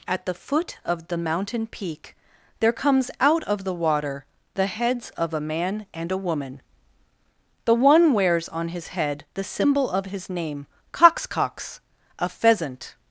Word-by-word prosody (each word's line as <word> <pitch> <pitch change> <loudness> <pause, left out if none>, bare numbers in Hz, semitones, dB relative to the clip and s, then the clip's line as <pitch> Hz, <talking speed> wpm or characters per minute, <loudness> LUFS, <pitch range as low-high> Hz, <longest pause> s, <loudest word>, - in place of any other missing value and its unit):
At 185 +1 -2
the 180 - -2
foot 300 - -3
of 170 0 -4
the 175 - -2
mountain 195 +8 -2
peak 175 -8 -9 0.4
there 225 +1 +4
comes 265 0 +2
out 310 +5 +4
of 205 -2 -3
the 190 - -2
water 150 -5 -1 0.3
the 190 - +2
heads 235 +4 -2
of 165 -1 -3
a 155 -1 -2
man 175 +7 -3
and 165 +2 -6
a 190 - 0
woman. 145 -8 -4 1.0
The 230 - +5
one 290 +5 +7
wears 175 -5 +2
on 165 +1 -4
his 175 0 -8
head 150 -5 -3
the 195 - -3
symbol 280 +6 +1
of 195 +1 -2
his 190 -1 -8
name, 155 -6 -5 0.3
Coxcox, 335 +1 +3 0.4
a - - -1
pheasant. 165 - +1
185 Hz, 160 wpm, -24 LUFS, 165-230 Hz, 1.0 s, one